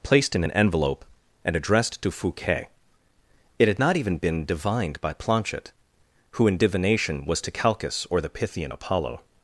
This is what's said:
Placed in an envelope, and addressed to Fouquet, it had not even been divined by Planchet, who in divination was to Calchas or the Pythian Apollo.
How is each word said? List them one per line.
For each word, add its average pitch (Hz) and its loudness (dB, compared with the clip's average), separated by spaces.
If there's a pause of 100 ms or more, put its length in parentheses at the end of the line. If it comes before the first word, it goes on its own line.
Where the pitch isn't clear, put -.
Placed 139 4
in 90 2
an 82 0
envelope, 85 2 (400)
and 85 0
addressed 104 0
to 92 -2
Fouquet, - -4 (880)
it 113 6
had 104 0
not 165 4
even 98 0
been 80 -2
divined 92 -4
by 78 -4
Planchet, - -2 (600)
who 117 4
in 95 4
divination 92 0
was 80 0
to - -8
Calchas - -2
or 87 0
the 76 -8
Pythian 78 -6
Apollo. 65 -4 (200)